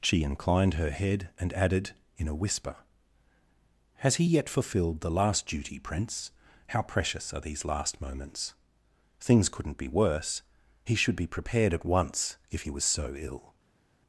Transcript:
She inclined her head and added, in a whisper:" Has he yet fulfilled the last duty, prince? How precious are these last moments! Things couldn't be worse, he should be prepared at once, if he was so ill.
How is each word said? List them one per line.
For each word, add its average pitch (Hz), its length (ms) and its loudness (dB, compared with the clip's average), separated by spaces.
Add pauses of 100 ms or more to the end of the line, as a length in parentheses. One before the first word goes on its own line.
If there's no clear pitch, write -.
She 85 220 2
inclined 87 520 2
her 78 140 0
head 95 400 -2 (100)
and 90 140 -2
added, 95 380 2 (260)
in 82 100 -2
a 76 80 -4
whisper:" 78 400 -4 (1200)
Has 135 180 2
he 170 80 2
yet 165 240 4
fulfilled 85 540 0
the 85 80 -2
last 95 360 2
duty, - 320 -8
prince? - 540 -6 (360)
How - 140 0
precious - 520 -4
are 76 60 -6
these 76 240 -8
last 73 360 -4
moments! 67 540 -8 (680)
Things 113 280 8
couldn't - 300 -6
be 67 100 -6
worse, 78 540 0 (420)
he 117 100 0
should 104 220 2
be 87 100 -2
prepared 104 480 0
at 82 100 -4
once, 87 540 0 (120)
if 78 120 -6
he 78 80 -6
was 71 140 -4
so 67 320 -2
ill. 67 380 -12 (540)